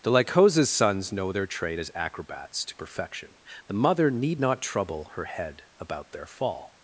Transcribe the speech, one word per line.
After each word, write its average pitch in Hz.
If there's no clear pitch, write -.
The 110
Lycosa's 156
sons 98
know 95
their 98
trade 82
as 82
acrobats 76
to -
perfection: -
the 98
mother 156
need 135
not 131
trouble 85
her 82
head 78
about 78
their 76
fall. -